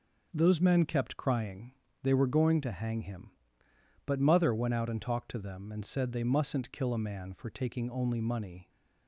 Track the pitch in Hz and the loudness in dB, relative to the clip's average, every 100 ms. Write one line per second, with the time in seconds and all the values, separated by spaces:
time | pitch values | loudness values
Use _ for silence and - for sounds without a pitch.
0 | _ _ _ 151 170 165 180 175 170 139 | _ _ _ 2 4 4 4 4 2 0
1 | 127 - - 120 107 95 120 _ _ _ | -2 -4 -2 0 -2 -8 -14 _ _ _
2 | 135 131 131 151 160 160 131 90 110 113 | 2 4 4 4 4 2 0 -4 -4 -2
3 | 92 92 - _ _ _ _ _ _ _ | -4 -10 -14 _ _ _ _ _ _ _
4 | - 139 143 170 160 110 120 120 117 110 | -4 2 4 6 4 2 0 0 -2 -4
5 | - 120 - 117 98 92 101 107 107 139 | -2 -4 -4 -8 -8 -10 -8 -8 -6 -4
6 | 127 120 117 139 147 143 123 - 127 117 | -2 -2 2 2 0 -4 -6 -4 -2 -2
7 | 104 98 92 95 120 - 127 123 120 127 | -2 -6 -8 -10 -10 -6 -6 -4 -4 -2
8 | 123 117 113 120 101 90 - _ _ _ | 0 0 -2 -2 -6 -12 -18 _ _ _